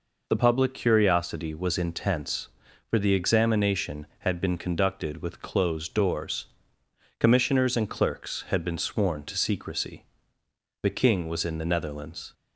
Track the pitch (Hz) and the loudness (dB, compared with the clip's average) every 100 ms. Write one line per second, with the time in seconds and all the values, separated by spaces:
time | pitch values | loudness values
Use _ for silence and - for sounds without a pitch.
0 | _ _ _ 117 120 123 131 - 117 110 | _ _ _ 2 4 4 0 0 4 4
1 | 101 87 85 80 80 78 90 - 85 85 | 6 2 0 -6 -6 -2 -2 0 -2 -2
2 | 101 80 - - - _ - - _ 113 | 0 0 -4 -8 -10 _ -20 -20 _ 0
3 | 101 98 87 110 113 107 101 98 - 76 | 2 2 2 2 4 2 2 0 -4 -8
4 | 76 _ 95 87 92 90 92 87 95 - | -10 _ -4 0 0 0 -2 0 0 0
5 | 78 76 82 - - 101 90 80 78 - | -6 -4 -8 -8 -2 0 2 -2 -2 0
6 | 98 78 78 - - _ _ _ _ _ | 0 0 -4 -10 -10 _ _ _ _ _
7 | _ _ 113 123 - 135 127 120 107 - | _ _ 4 4 4 2 2 0 -2 0
8 | 85 73 - - - 92 85 85 - - | 0 0 -10 -10 -2 -2 0 -4 -4 0
9 | 98 76 76 92 - 98 - 80 85 82 | 0 0 -6 -6 -2 -4 -4 -8 -8 -10
10 | _ _ _ _ _ _ _ _ 98 - | _ _ _ _ _ _ _ _ -4 2
11 | 127 98 82 82 85 80 80 85 78 73 | 4 4 0 -2 -2 -2 0 0 -2 -6
12 | 78 85 - _ _ | -10 -12 -16 _ _